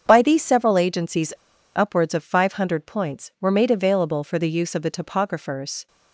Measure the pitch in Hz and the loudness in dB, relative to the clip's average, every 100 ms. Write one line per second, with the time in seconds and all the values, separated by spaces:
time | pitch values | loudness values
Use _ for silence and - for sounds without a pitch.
0 | - 226 247 311 - 247 233 185 180 175 | 8 6 6 0 2 2 2 2 0 -2
1 | 170 170 160 - _ _ _ - 202 175 | -4 -4 -4 -10 _ _ _ -2 0 0
2 | 165 165 - 180 190 - 190 160 - 220 | 0 -2 -2 0 0 -2 -4 -4 -4 -6
3 | 165 139 - _ 190 202 247 214 190 196 | -6 -8 -16 _ 0 2 2 2 2 2
4 | 160 151 147 170 160 165 170 170 160 - | 0 -4 -4 -2 -2 -2 -4 -4 -4 -6
5 | 160 196 196 165 - 135 139 - - _ | -6 -4 -2 -6 -8 -8 -8 -12 -16 _
6 | _ | _